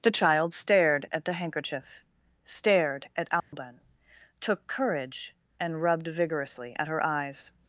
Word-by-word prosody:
The 230 - +7
child 165 -6 +4
stared 170 -6 +5
at 160 -1 -4
the 180 - -1
handkerchief 150 -5 -6 0.4
stared 155 -10 +3
at 170 - -4
Alban 145 -7 -4 0.6
took - - -1
courage 140 - -4 0.2
and 165 -2 -3
rubbed 165 0 +1
vigorously 150 -7 -3
at 150 0 -3
her 155 -1 -2
eyes. 145 -3 -2
160 Hz, 135 wpm, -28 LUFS, 145-170 Hz, 0.6 s, The